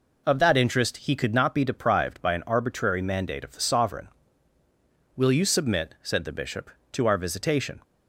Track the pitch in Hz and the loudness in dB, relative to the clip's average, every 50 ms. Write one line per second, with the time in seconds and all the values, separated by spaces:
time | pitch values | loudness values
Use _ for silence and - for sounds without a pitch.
0 | _ _ _ _ _ 151 139 135 165 170 151 131 123 117 - 127 120 - - - | _ _ _ _ _ 0 2 4 4 4 6 4 4 4 2 0 0 0 -4 -6
1 | - - 143 - - 113 107 127 135 156 - 147 135 127 123 _ - 117 104 90 | -2 -2 0 0 0 0 2 2 0 2 0 0 0 0 -2 _ 2 2 2 4
2 | 71 65 - - - 90 87 85 - - 113 120 120 123 - - - 104 90 92 | 2 -2 -6 -2 -2 0 0 0 -2 0 0 0 0 -2 -4 -2 -2 0 0 0
3 | 92 95 95 95 95 80 73 69 - - - - - - 131 120 117 104 - - | -2 -2 -2 -2 -2 -4 -6 -8 -10 -14 -8 -6 -4 0 2 2 0 0 -2 -10
4 | - - _ _ _ _ _ _ _ _ _ _ _ _ _ _ _ _ _ _ | -14 -16 _ _ _ _ _ _ _ _ _ _ _ _ _ _ _ _ _ _
5 | _ _ _ - 131 131 131 147 196 - - 185 156 123 101 82 80 - - _ | _ _ _ 0 2 2 4 2 2 2 0 0 0 0 0 0 -2 -6 -12 _
6 | _ - - 92 80 78 69 - 65 - - - - - - _ _ _ - - | _ -4 -4 -4 -4 -4 -8 -8 -10 -8 -10 -12 -14 -14 -20 _ _ _ -4 0
7 | 123 110 101 92 90 87 85 92 - 160 151 139 - - - - _ _ _ _ | 0 2 0 0 -2 -6 -6 -4 -4 -2 -2 -2 -2 -6 -12 -14 _ _ _ _
8 | _ | _